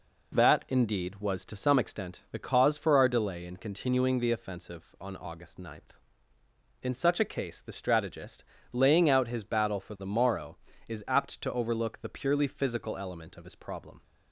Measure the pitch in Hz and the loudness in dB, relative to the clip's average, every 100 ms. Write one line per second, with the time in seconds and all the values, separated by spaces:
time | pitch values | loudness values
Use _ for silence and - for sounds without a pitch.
0 | _ _ _ 117 123 143 - 131 113 101 | _ _ _ 4 6 4 2 2 2 0
1 | 90 98 101 95 - 107 147 135 113 - | -2 -2 -2 -2 -4 -2 4 4 2 -6
2 | 90 - _ 113 - 127 135 151 160 139 | -8 -12 _ -10 0 4 4 2 4 4
3 | 131 123 104 87 87 90 107 101 127 127 | 6 2 0 -4 -8 -8 -8 -4 0 2
4 | 131 127 117 113 - 90 - 85 - _ | 2 2 2 0 -4 -10 -8 -12 -14 _
5 | 95 95 85 82 87 - 87 78 _ - | -10 -8 -8 -10 -14 -12 -12 -12 _ -20
6 | _ _ _ _ _ _ _ _ 127 127 | _ _ _ _ _ _ _ _ -6 0
7 | 170 175 208 - 90 - - - - 113 | 0 0 -2 -2 -6 -8 -12 -8 2 2
8 | 101 - 104 - _ - - 123 135 165 | 0 -8 -12 -14 _ -20 -8 2 4 6
9 | 165 135 113 120 101 113 107 101 - 104 | 6 4 2 -4 -2 0 0 -2 -6 -8
10 | 98 107 123 90 76 - - - - 113 | -2 2 2 2 -4 -14 -20 -20 -10 -8
11 | 104 131 - - 135 123 113 113 113 - | 0 0 0 -6 -4 -2 0 0 -2 -4
12 | 110 - 135 143 143 - 139 117 113 87 | -12 -4 0 2 0 0 -2 -2 -4 -6
13 | 95 85 78 - 85 - - 87 95 85 | -6 -8 -12 -14 -16 -14 -8 -8 -10 -20
14 | _ _ _ | _ _ _